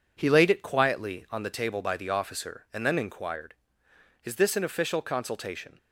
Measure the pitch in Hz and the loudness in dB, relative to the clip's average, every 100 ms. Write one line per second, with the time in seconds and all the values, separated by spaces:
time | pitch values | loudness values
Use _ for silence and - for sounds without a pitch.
0 | _ - 143 151 170 - - 135 135 117 | _ -4 4 6 6 4 4 6 6 2
1 | 104 90 107 110 104 - 117 101 95 92 | -6 -8 -8 -8 -6 -4 -2 -2 -4 -4
2 | 95 98 98 95 - - _ 107 120 170 | -2 -2 -2 -8 -10 -14 _ -4 -2 -2
3 | 104 - 87 80 80 _ _ _ _ _ | -4 -8 -8 -8 -12 _ _ _ _ _
4 | _ _ - 117 202 202 175 - 165 165 | _ _ -12 0 0 2 -4 -4 -2 -2
5 | - 127 120 113 104 87 - _ _ | -2 -6 -4 -8 -8 -10 -14 _ _